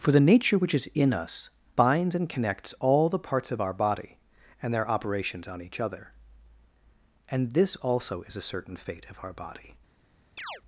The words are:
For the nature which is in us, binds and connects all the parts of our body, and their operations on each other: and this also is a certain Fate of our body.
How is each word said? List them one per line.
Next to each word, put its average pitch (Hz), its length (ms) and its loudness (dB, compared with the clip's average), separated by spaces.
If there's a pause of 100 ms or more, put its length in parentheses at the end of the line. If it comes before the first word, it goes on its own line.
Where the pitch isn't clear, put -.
For 151 100 4
the 143 160 8
nature 214 300 6
which 180 160 0
is 139 220 -2
in 139 180 4
us, - 360 -6 (260)
binds 160 400 4
and 175 140 -2
connects 110 520 -2
all 143 280 4
the 190 100 -2
parts - 320 -4
of 113 120 -2
our 95 120 -2
body, 104 460 -2 (420)
and 117 140 -2
their 113 160 0
operations 101 560 -2
on 90 160 -10
each - 160 -12
other: 101 340 -6 (1160)
and 127 220 -2
this 180 240 2
also 120 460 -2
is - 120 -14
a 98 140 -6
certain 92 260 -8
Fate - 340 -12
of - 140 -18
our 95 100 -12
body. - 440 -16 (920)